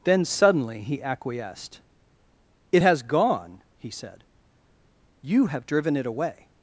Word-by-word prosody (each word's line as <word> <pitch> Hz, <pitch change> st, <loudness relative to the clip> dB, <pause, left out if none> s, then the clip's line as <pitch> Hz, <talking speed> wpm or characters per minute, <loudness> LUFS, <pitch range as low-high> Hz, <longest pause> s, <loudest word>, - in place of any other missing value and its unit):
Then 185 Hz, -1 st, +3 dB
suddenly 140 Hz, -, +2 dB
he 140 Hz, +6 st, -6 dB
acquiesced." 130 Hz, -3 st, -9 dB, 0.9 s
It 180 Hz, -, +6 dB
has 175 Hz, -6 st, +4 dB
gone," 95 Hz, -, -1 dB
he -, -, -14 dB
said." -, -, -14 dB, 1.0 s
You 235 Hz, -, +2 dB
have 130 Hz, -9 st, -8 dB
driven 150 Hz, 0 st, 0 dB
it 130 Hz, -2 st, -4 dB
away." 115 Hz, -, -6 dB
140 Hz, 125 wpm, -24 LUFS, 120-175 Hz, 1.0 s, It